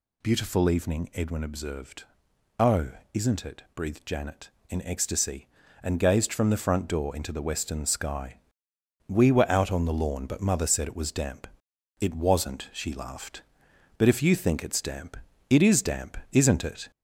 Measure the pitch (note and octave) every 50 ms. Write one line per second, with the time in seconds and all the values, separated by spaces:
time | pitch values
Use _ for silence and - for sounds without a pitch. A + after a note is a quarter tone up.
0 | _ _ _ _ - G#2+ A#2 A#2+ G#2 - - F#2+ F2+ F2 E2+ F2 - F2 D#2+ D#2
1 | E2+ - - F2+ E2+ D#2+ E2 D#2 D#2 D2+ D2 C#2+ D2+ D2 C#2 C#2 C2 - - -
2 | - _ _ _ _ _ _ _ _ _ _ - A2+ A#2+ A2 F2 D2 B1+ - -
3 | _ _ - G#2 G#2 B2+ A2 - - D2 - - _ _ _ - E2 D#2 D#2 -
4 | _ - D#2+ D2 D2 D2 - _ - - _ _ _ _ F2+ F2+ - F2+ F2+ -
5 | - - E2+ - - D2+ C#2 C#2 _ _ _ _ _ _ _ - - F2+ F2+ E2
6 | G2 F2+ F#2+ A2+ A2 - - - A2 G#2+ G#2+ G2+ - G2+ F#2 F#2 F2+ - F2+ D#2
7 | C#2+ C#2+ C#2 D2+ D2+ - D#2 D2+ C#2+ D#2+ D2+ - - - D#2+ D2+ D2 - - -
8 | - D2 C#2+ C#2 C2+ C2 - _ _ _ _ _ _ _ _ _ _ _ _ _
9 | _ - F#2 G#2+ B2 C3 C3 B2+ A#2 - F#2 F#2+ F#2+ F2+ F#2 F2 E2+ E2 D#2+ D#2+
10 | D#2+ D2+ C#2 C2+ C2 C2 - - G2 G2 F#2+ D#2+ E2+ E2 - - D2+ D2 - E2
11 | D#2 D2+ - - D#2 C#2 B1+ - - - - _ _ _ _ _ _ _ _ _
12 | G2+ F#2 D#2+ E2 E2 F2+ F#2+ F2 - C#2+ C#2 C#2 - - - - - - - C2+
13 | B1+ B1+ C2 - - - - - _ _ _ _ _ _ _ _ _ _ _ _
14 | A2 A#2 A#2+ - C#3+ E3 F#3 F3 - F2+ D#2+ D2 - D#2 - - - D2 C#2 C2+
15 | D2+ F2 - - - _ _ _ _ _ C3 C#3+ F3+ A3 G#3 - - - C#2 C2
16 | C2 - - - - _ - B2+ C#3 C3 F#2+ D#2 - D#2 - - - - _ _